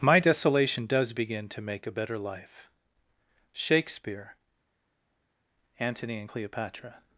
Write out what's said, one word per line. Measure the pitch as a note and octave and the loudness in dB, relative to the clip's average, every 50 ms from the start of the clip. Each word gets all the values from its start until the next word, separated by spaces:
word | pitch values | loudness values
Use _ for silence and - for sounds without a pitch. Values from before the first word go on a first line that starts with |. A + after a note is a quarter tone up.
"My | C3+ C3+ D#3+ F#3 | 8 8 6 8
desolation | E3+ E3+ D#3 - - D#3 C#3 C#3+ C#3 C3 - B2+ A#2 | 8 6 4 6 4 4 4 4 2 2 0 -4 -2
does | G#2+ C3 C3 C3 A2+ | 0 2 2 2 0
begin | A#2 A#2+ A#2 A2 A2+ G#2+ G#2 G2+ | -2 -4 -4 -4 -4 -8 -8 -8
to | - A#2+ | -10 -8
make | G#2+ G#2 G#2 G2+ - | -6 -6 -8 -6 -8
A | A2 | -8
better | G2+ A2 A2 G#2+ A#2 G#2+ | -4 -4 -4 -4 -6 -6
life." | G2+ G2+ G2 F#2 F#2 - - - - _ _ _ _ _ _ _ _ _ _ _ _ _ _ _ _ _ | -6 -8 -10 -10 -14 -20 -20 -20 -20 _ _ _ _ _ _ _ _ _ _ _ _ _ _ _ _ _
SHAKESPEARE: | _ - - - D#3+ D#3+ D#3+ - - - - A2 G2+ G2+ G2+ - - _ _ _ _ _ _ _ _ _ _ _ _ _ _ _ _ _ _ _ _ _ _ _ _ _ _ _ _ _ | _ -6 2 4 4 4 2 0 -8 -8 -8 -10 -10 -10 -14 -18 -20 _ _ _ _ _ _ _ _ _ _ _ _ _ _ _ _ _ _ _ _ _ _ _ _ _ _ _ _ _
Antony | B2 A#2+ A#2+ - - A#2 A#2 | -4 -4 -4 -4 -8 -8 -8
and | G#2+ G#2 | -10 -10
Cleopatra. | G#2 - A#2+ G#2+ G2+ - A#2 A2 F#2+ - - - A#2+ - - _ _ _ | -10 -8 -8 -8 -6 -6 -8 -8 -8 -10 -14 -16 -18 -20 -20 _ _ _